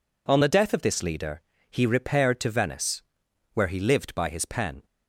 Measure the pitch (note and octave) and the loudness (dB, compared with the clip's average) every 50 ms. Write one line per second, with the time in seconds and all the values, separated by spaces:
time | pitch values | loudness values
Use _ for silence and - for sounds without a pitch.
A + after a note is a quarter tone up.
0 | _ _ _ _ _ - C#3 C#3+ C#3+ D3 - G3 G#3+ - - F3 - G#2+ - - | _ _ _ _ _ 2 4 4 4 4 4 4 4 4 0 -2 0 -2 -2 -2
1 | - E2+ D#2+ D2 D#2 D2+ D2+ - _ _ _ _ _ _ - - B2 A2+ A#2 B2+ | -4 -4 -4 -4 -6 -8 -8 -10 _ _ _ _ _ _ -2 0 2 2 2 0
2 | B2+ - C#3+ C#3+ C#3 B2+ B2 - - A#2+ G#2+ A#2+ G#2 D#2+ C2 - - - - - | 0 0 0 2 2 2 0 0 -4 -2 0 0 -2 -2 -4 -6 -6 -6 -6 -8
3 | _ _ _ _ _ _ _ _ _ _ _ A2 G2+ E2+ F#2+ F#2 F#2+ A2+ C#3 A2 | _ _ _ _ _ _ _ _ _ _ _ -2 -2 0 -2 -2 0 0 0 0
4 | - - - - E2+ D#2 D#2+ E2 - _ - - A2 E2 C#2 C2+ _ _ _ _ | 0 -6 -6 -4 -4 -4 -4 -6 -8 _ -4 -4 -4 -4 -6 -12 _ _ _ _
5 | _ | _